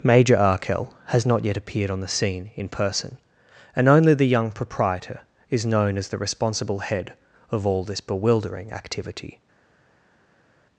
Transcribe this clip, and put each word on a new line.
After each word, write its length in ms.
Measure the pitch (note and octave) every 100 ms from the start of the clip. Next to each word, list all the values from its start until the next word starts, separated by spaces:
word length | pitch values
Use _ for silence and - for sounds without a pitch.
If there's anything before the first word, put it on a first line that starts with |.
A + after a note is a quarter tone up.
Major 320 | C3 B2 B2
Arkell 600 | G#2+ G2+ F#2+ - F2+ - _ -
has 180 | B2 B2
not 180 | A#2
yet 120 | A2 G2+
appeared 340 | - A2+ G2
on 100 | F#2+
the 60 | F#2+
scene 420 | - G#2 F#2 G2+
in 140 | - G2
person, 500 | - G2+ - - - _ _ _ - -
and 120 | - B2+
only 280 | D3 D#3+
the 100 | C#3+
young 240 | C3+ B2 A2+
proprietor 720 | G#2 A2 - G#2 F2+ - A2+ _ _ _
is 120 | B2
known 320 | A2+ A2 G#2
as 120 | G2 F#2+
the 100 | G2+
responsible 640 | G2+ - A2+ A2 A2+ G2
head 340 | - G2+ - - _ _ _
of 160 | A2 G2+
all 160 | F#2+
this 180 | F#2 F#2+
bewildering 720 | - G2 A2 A2+ G2+ F#2+ G#2+
activity. 680 | - - - F#2+ - - - _ _ _ _ _ _ _ _ _ _ _ _ _